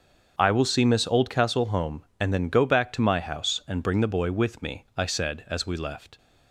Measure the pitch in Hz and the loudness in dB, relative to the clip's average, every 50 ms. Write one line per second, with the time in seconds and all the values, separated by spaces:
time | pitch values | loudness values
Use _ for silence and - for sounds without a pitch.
0 | _ _ _ _ _ _ _ - 92 98 104 120 131 127 - 131 123 123 120 110 | _ _ _ _ _ _ _ 2 2 4 4 4 2 2 2 2 4 4 4 2
1 | - - 117 123 127 - - 131 120 113 - 127 120 110 104 92 82 78 76 80 | 2 2 2 2 2 0 0 0 0 0 0 -2 -2 0 0 0 0 -2 -6 -10
2 | - _ _ _ 101 98 95 92 90 82 - 117 139 127 135 123 123 - - - | -12 _ _ _ -2 0 2 0 0 2 2 2 4 4 2 0 0 -2 -2 0
3 | 117 104 95 87 - - 76 76 78 - - - - - 95 90 85 95 92 104 | 2 2 2 0 -2 -6 -8 -4 -4 -4 -4 -4 -6 -4 -4 -2 0 0 2 2
4 | 113 110 98 90 87 87 92 101 117 113 - - - 76 67 - _ _ _ - | 0 0 0 -2 -2 -2 0 0 -2 -2 -2 -8 -10 -10 -10 -10 _ _ _ -4
5 | 92 87 - - 85 76 76 78 - - 87 85 - 92 87 80 78 71 73 76 | -4 -2 -2 -4 -4 -4 -6 -8 -8 -8 -6 -6 -4 -4 -4 -6 -6 -8 -10 -12
6 | - - - _ _ _ _ _ _ _ | -18 -20 -20 _ _ _ _ _ _ _